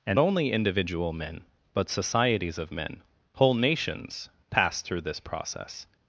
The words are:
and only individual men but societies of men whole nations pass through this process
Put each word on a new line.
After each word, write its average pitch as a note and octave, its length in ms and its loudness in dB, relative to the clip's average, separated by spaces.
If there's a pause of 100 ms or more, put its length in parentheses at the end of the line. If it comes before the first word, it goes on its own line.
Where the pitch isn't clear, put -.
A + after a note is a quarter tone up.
and G2+ 140 4
only D#3+ 340 4
individual F2+ 600 0
men D#2+ 300 -8 (320)
but F#2+ 160 0
societies G#2 680 0
of D#2+ 140 -6
men D#2+ 300 -8 (320)
whole C3 200 6
nations - 760 -2 (200)
pass F#2 320 2
through F2 200 -6
this D#2 180 -6
process - 680 -10 (220)